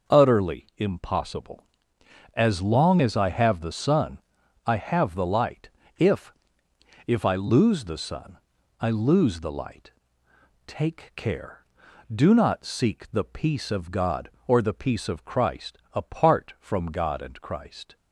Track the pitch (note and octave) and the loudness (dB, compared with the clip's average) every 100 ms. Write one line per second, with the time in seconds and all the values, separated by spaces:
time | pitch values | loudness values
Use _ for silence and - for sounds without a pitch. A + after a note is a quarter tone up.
0 | _ D3 C3+ A2+ F2+ C#2+ _ _ G#2+ F2 | _ 6 8 6 2 -6 _ _ -4 -4
1 | - F#2 - - - - _ _ _ _ | -4 -4 -4 -12 -12 -20 _ _ _ _
2 | _ - - - A2+ F2+ G2 A#2 E3+ F3+ | _ -20 -12 0 0 0 0 4 4 4
3 | B2 A2 F#2+ G#2+ A#2 F2+ E2 - - D3+ | 2 2 -2 2 2 2 -6 -6 -2 0
4 | - - _ _ _ _ - A2 - F3 | -2 -10 _ _ _ _ -4 -4 -2 -2
5 | C3+ E2+ F2+ G#2 B2 - - _ _ _ | -2 -2 -2 0 -2 -8 -20 _ _ _
6 | F3 F3 - _ _ _ _ _ _ - | 2 2 -6 _ _ _ _ _ _ -16
7 | - A#2 G2 F#2+ G2+ A#2+ A3+ F#3 G2 D#2+ | -4 0 0 -2 2 4 4 2 -6 -10
8 | - C#2 - - _ _ _ _ A#2 A2 | -10 -12 -14 -20 _ _ _ _ -2 0
9 | A#2 F#3 C#3+ E2 D#2 C#2+ C2+ - - _ | 2 4 4 0 -8 -8 -12 -16 -20 _
10 | _ _ _ _ _ _ - - D3+ - | _ _ _ _ _ _ -20 -4 -4 -4
11 | - - A2+ D2 C#2 - _ _ - - | -20 -8 -6 -6 -10 -20 _ _ -20 -20
12 | _ A2 D#3+ A#3 D#3 - - - A#2 - | _ 2 4 6 4 -2 -8 -4 -4 -4
13 | - G#2 F2+ - D#3+ C#3+ - G#2 F2 F#2+ | -6 -6 -6 -4 -4 -4 -6 -8 -6 -4
14 | F2+ C#2 - _ - A#2+ G#2+ - C3+ A2 | -2 -4 -10 _ 0 2 2 -4 -4 -4
15 | - E2+ - - G#2 B1 - _ _ G#2+ | -4 -8 -4 -2 -2 -2 -16 _ _ -10
16 | - - D#3+ C#3+ - - - G2 E2+ D#2+ | -8 2 4 4 -2 -20 -6 -4 -4 -4
17 | E2 C#2+ C2 C2+ - D#2 - - - - | -4 -4 -10 -16 -12 -12 -12 -20 -20 -20
18 | _ | _